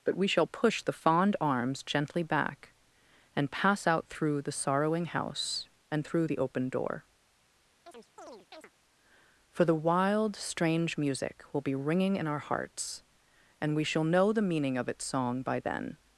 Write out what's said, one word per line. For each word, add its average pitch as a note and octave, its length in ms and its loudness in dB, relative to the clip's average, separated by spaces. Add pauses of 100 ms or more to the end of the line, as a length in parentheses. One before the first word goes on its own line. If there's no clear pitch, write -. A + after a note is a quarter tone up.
But - 140 0
we F#3+ 100 2
shall E3 200 4
push - 340 0
the - 120 -2
fond F3+ 460 4
arms C3+ 440 0
gently D3+ 400 -2
back - 500 -2 (640)
and C#3+ 160 0
pass - 360 2
out E3 220 2
through D3 320 -2
the C#3+ 100 -6
sorrowing D#3 540 0
house - 640 -4 (220)
and D3+ 140 -2
through E3 240 0
the D3+ 140 -2
open B2+ 300 -2
door. - 360 -4 (2500)
For - 140 2
the E3 100 4
wild, F#3+ 600 2
strange E3 640 0
music C#3 540 -4
will D3 80 0
be C#3 160 -2
ringing F3+ 400 2
in - 100 -2
our D3 140 -2
hearts, - 640 -6 (560)
and D3+ 160 0
we D3+ 80 2
shall D#3+ 200 0
know F#3 280 6
the A3 100 2
meaning D3+ 360 0
of A#2+ 100 -2
its - 160 -6
song B2+ 380 -2
by B2+ 180 -2
then. - 380 -6 (200)